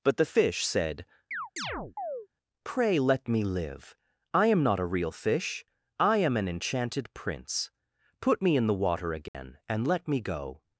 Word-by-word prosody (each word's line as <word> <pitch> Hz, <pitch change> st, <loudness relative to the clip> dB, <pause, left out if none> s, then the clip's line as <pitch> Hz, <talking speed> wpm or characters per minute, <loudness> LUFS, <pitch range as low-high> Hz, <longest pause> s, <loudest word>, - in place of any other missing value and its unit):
But -, -, +4 dB
the -, -, +5 dB
fish 445 Hz, 0 st, +3 dB
said, -, -, -1 dB, 1.6 s
'Pray 220 Hz, -, +2 dB
let 130 Hz, -1 st, +3 dB
me 115 Hz, -2 st, +2 dB
live! 90 Hz, -8 st, -5 dB, 0.4 s
I 200 Hz, +6 st, +6 dB
am 210 Hz, -9 st, +5 dB
not 100 Hz, -8 st, +3 dB
a 90 Hz, 0 st, -2 dB
real 85 Hz, -3 st, 0 dB
fish; -, -, -1 dB, 0.3 s
I 220 Hz, 0 st, +5 dB
am 150 Hz, -, +3 dB
an 100 Hz, -3 st, 0 dB
enchanted 120 Hz, +8 st, -3 dB
prince: 60 Hz, -, -4 dB, 0.5 s
put -, -, +3 dB
me 180 Hz, -5 st, +4 dB
in 120 Hz, -5 st, +3 dB
the 100 Hz, -3 st, +1 dB
water 85 Hz, -3 st, 0 dB
again, 70 Hz, -3 st, -11 dB
and 110 Hz, +3 st, -1 dB
let 180 Hz, 0 st, +1 dB
me 140 Hz, -4 st, +1 dB
go! 70 Hz, -9 st, -7 dB
110 Hz, 160 wpm, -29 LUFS, -, 1.6 s, I